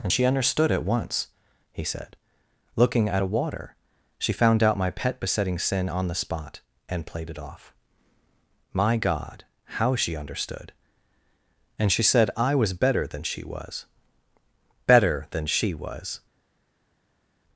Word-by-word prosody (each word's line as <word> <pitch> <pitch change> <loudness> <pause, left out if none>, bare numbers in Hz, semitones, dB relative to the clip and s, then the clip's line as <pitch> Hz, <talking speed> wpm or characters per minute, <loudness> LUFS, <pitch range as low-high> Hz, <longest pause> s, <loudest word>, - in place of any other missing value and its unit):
"And 90 - +1
she 125 +4 +4
understood 135 +4 +3
at - - 0
once," 115 +4 -1 0.4
he - - -6
said, - - -6 0.6
looking 115 -2 +3
at 95 0 +1
a 95 - 0
water. 105 +4 -4 0.4
"She - - 0
found 115 -1 +4
out 110 -1 +4
my 95 -1 0
pet 125 +7 -3
besetting 95 -2 0
sin 95 +1 0
on 90 0 -2
the 85 - -4
spot, 80 -3 -5 0.3
and 85 -3 -5
played 80 0 -8
it 80 - -11
off. 70 -2 -14 1.0
My 105 +5 +2
God, 110 - -3 0.2
how 125 +3 0
she 85 -8 0
understood! 75 -1 -7 1.1
And 105 -3 +2
she 115 - +3
said 115 -2 +6
I 125 +5 +1
was 110 -9 +2
better 130 +8 +2
than - - -10
she - - -4
was! - - -9 1.0
Better 95 - +6
than 80 -1 -4
she - - +1
was!" - - -8
100 Hz, 145 wpm, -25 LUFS, 90-120 Hz, 1.1 s, said